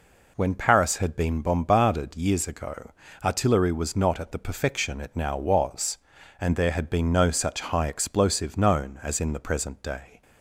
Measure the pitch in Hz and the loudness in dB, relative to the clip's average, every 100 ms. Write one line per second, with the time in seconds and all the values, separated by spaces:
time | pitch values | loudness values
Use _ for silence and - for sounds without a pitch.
0 | _ _ _ - 92 95 - 117 87 - | _ _ _ -2 -2 0 4 4 4 0
1 | 90 80 82 82 78 87 82 107 117 80 | -2 0 0 0 0 0 4 4 4 0
2 | 71 80 90 92 80 73 - - - _ | -6 -4 0 0 -2 -10 -12 -12 -16 _
3 | - - 95 - 123 110 90 80 82 98 | -20 -4 -4 0 2 4 4 0 -2 2
4 | 95 82 82 78 - - 135 - - 69 | 2 0 -6 -8 -8 -4 -4 -2 -6 -6
5 | 71 82 76 69 73 95 67 - - - | -8 -4 -4 -4 2 2 2 -4 -8 -8
6 | _ - - - 90 87 87 85 78 87 | _ -20 -20 -4 0 2 2 0 -2 0
7 | 82 87 90 - 80 - - 85 76 - | 2 4 4 2 -4 -6 -2 -2 -2 -4
8 | - 101 98 - 78 - 104 82 67 67 | -2 2 2 2 -4 2 2 2 -2 -10
9 | 73 76 80 71 - 76 71 67 - 65 | -6 -2 -2 -4 -4 -4 -4 -8 -10 -10
10 | - - _ _ | -12 -20 _ _